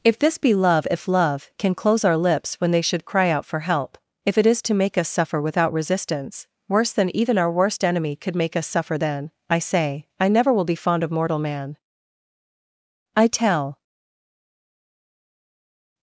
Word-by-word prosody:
If 230 -1 +5
this 310 +4 +1
be 245 -7 +3
love 175 -5 +3
if 170 +1 -4
love 165 -7 0
can 195 -3 0
close 215 +3 +1
our 170 -5 +4
lips 165 -2 0
when 175 -1 +1
they 170 -1 +3
should 170 0 -1
cry 190 -2 +2
out 150 -3 -1
for 155 - -5
help 155 -4 -3 0.3
if 200 - +1
it 215 0 +5
is 230 +1 +4
to 225 - 0
make 195 -1 0
us 175 -3 +1
suffer 165 -2 -1
without 155 +2 0
resistance, 160 -3 -4 0.2
worse 220 +3 +2
than 190 -4 0
even 230 0 +1
our 170 -2 +2
worst 190 +4 0
enemy 170 -5 0
could 180 +4 -7
make 165 -1 -2
us 170 -2 -1
suffer 165 -1 -2
then, 150 -1 -4 0.2
I 170 -1 +2
say, 155 -4 -2
I 190 - +3
never 235 +6 +4
will 200 -8 +2
be 170 -1 -1
fond 170 0 -1
of 165 - -3
mortal 160 -1 -1
man." 145 -1 -6 1.4
"I 220 +1 +6
tell 175 -12 0
175 Hz, 185 wpm, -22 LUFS, 160-195 Hz, 1.4 s, I